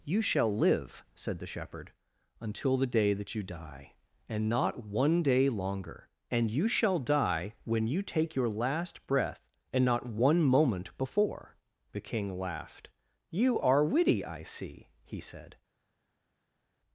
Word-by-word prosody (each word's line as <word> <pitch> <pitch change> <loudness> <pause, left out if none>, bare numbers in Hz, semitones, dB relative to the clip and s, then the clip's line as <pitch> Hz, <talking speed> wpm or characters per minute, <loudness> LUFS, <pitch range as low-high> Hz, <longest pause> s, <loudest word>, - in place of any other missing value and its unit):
"You 195 +9 0
shall 115 - +2
live," 105 - +1
said - - -5
the - - -9
shepherd, - - -10 0.5
"until 115 +4 -1
the 135 0 +1
day 110 -4 +3
that 100 +1 -7
you 105 - -2
die, 80 -6 -12 0.3
and 110 0 -2
not 120 +1 0
one 135 +11 +2
day 135 -3 +4
longer. 95 -7 -4 0.2
And 120 -2 +2
you 145 - +1
shall 220 -5 +3
die 115 - 0
when 115 -1 0
you 145 - 0
take 160 -4 -2
your 125 -3 +1
last 135 +11 -3
breath, 135 0 -1 0.3
and 130 0 +4
not 120 0 +2
one 130 +9 +3
moment 130 - +3
before." 200 +11 -1 0.3
The - - -6
king 100 -5 -4
laughed. 90 -3 -8 0.4
"You 240 +7 +2
are 135 +3 +5
witty, 310 - +3
I - - -9
see," - - -10 0.2
he - - -9
said. - - -12
125 Hz, 150 wpm, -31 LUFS, 105-150 Hz, 0.5 s, are